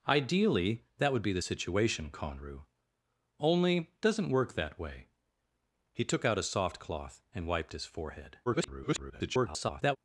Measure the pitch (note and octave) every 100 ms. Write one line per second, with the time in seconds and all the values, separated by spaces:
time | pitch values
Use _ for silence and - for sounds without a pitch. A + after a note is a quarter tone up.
0 | - C#3+ B2+ F3+ G#3 A2 F2+ A#2 _ -
1 | C#3+ B2+ G#2 F2+ - F#2 - F#2+ A2+ -
2 | D2+ - D#2 C#2 C#2+ C#2 - _ _ _
3 | _ _ _ _ D3+ F3 F3+ F3 D#3+ _
4 | G#3+ A3 D3 C3 B2 - D#2 - D#2 C2+
5 | - _ _ _ _ _ _ _ _ -
6 | A2+ E3 B2 G2+ E2 G#2 F2+ - - D#2+
7 | C#2+ - _ F#2+ E2 E2+ D#2+ D#2+ - -
8 | D#2 - C#2+ - B2 A#2 - C2+ C2+ D3+
9 | C3+ - - B2+ B2 D#2 A2 D2 C#3+ C#3